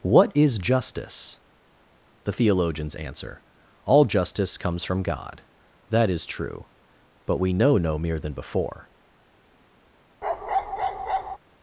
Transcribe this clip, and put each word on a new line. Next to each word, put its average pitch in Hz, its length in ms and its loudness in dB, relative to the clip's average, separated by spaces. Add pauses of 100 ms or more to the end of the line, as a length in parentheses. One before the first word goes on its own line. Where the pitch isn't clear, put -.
What 160 320 6
is 143 260 4
justice? - 800 -4 (840)
The 104 80 -2
theologians 85 640 2
answer: - 480 -10 (420)
"All 139 200 6
justice 95 520 0
comes 87 280 -4
from 95 180 -2
God." - 400 -6 (480)
That 110 180 4
is 87 160 0
true; - 440 -8 (580)
but 82 140 0
we 92 120 2
know 113 260 4
no 80 200 0
mere 80 220 -2
than 76 160 -6
before. - 560 -6 (2750)